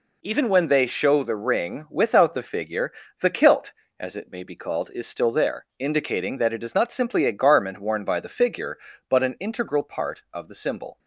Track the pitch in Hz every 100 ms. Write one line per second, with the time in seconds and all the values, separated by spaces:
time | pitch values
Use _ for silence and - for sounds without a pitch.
0 | _ _ 202 220 247 190 160 139 127 -
1 | 147 147 117 107 113 113 87 123 156 143
2 | 226 220 170 131 - 90 80 85 131 -
3 | - _ 180 - 294 - - _ _ _
4 | - 101 - 92 92 85 92 82 - -
5 | 117 - 120 131 120 62 _ _ 139 151
6 | - 101 92 110 117 113 117 190 233 -
7 | 240 190 131 101 135 147 98 98 101 107
8 | 98 90 - - 240 165 151 - - -
9 | _ 127 127 - 202 226 180 143 - -
10 | 73 78 _ 87 85 101 143 107 - -